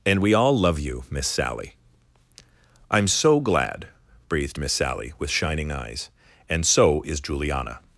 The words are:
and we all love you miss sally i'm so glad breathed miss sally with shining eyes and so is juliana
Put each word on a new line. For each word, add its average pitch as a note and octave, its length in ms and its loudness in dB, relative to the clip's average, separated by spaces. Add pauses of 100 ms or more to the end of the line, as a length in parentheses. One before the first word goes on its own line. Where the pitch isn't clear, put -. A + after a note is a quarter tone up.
and G2 140 2
we G#2 140 4
all B2 240 4
love F2 220 2
you B1+ 300 -8
miss C2+ 180 -6
sally A#1+ 480 -6 (1120)
i'm G#2 180 2
so D3+ 320 4
glad F2 480 -2 (400)
breathed D2 320 -4
miss C#2+ 160 -4
sally B1+ 480 -4
with C#2 120 -6
shining D#2 420 -2
eyes A#1+ 380 -10 (400)
and E2 160 0
so D#2 380 4
is C#2+ 180 -6
juliana C#2+ 580 -4 (180)